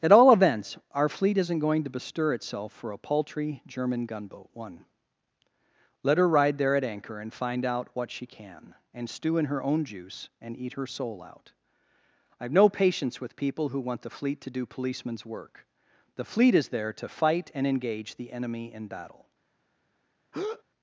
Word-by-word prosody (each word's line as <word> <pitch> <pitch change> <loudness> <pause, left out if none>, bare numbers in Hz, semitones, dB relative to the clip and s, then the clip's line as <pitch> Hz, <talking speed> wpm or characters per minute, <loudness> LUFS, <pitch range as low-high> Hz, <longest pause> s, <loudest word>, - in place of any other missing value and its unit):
At 160 - +4
all 250 +5 +13
events 145 - +4 0.2
our 145 +1 +3
Fleet 195 +7 +1
isn't 175 -3 +1
going 155 +1 +2
to 140 - -7
bestir 150 +4 -2
itself 105 -3 -7
for 115 - -9
a 100 - -9
paltry 150 0 -3
German 125 -2 -3
gunboat 105 -3 -11
one 110 -7 -13 1.2
Let 145 +3 +3
her 180 0 +6
ride 145 -3 +4
there 140 -1 +3
at 140 - +2
anchor 105 -2 -7
and 110 +1 -9
find 125 0 -3
out 125 -1 -2
what 125 -1 -5
she 125 - -9
can, 100 -8 -19 0.2
and 120 -1 -8
stew 160 +6 -1
in 155 - +2
her 140 -1 -3
own 155 +3 +1
juice 95 -6 -12
and 115 0 -10
eat 125 -1 -8
her 135 -1 -5
soul 115 -7 -7
out. - - -20 0.9
I've 125 +4 -7
no 205 +3 +9
patience 185 -10 +1
with 125 -2 -10
people 140 +1 -2
who 140 - -3
want 125 -2 -5
the - - -8
Fleet 140 0 -5
to 135 - -10
do 125 -1 -4
policeman's 125 -1 -6
work. 115 - -13 0.5
The - - -5
Fleet 245 +3 +5
is 145 - +4
there 110 -2 -3
to - - -10
fight 160 +3 +1
and 135 -1 0
engage 115 -5 -3
the 120 -1 -11
enemy 115 -1 -6
in 110 -1 -11
battle. - - -14
130 Hz, 185 wpm, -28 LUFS, 115-150 Hz, 1.2 s, all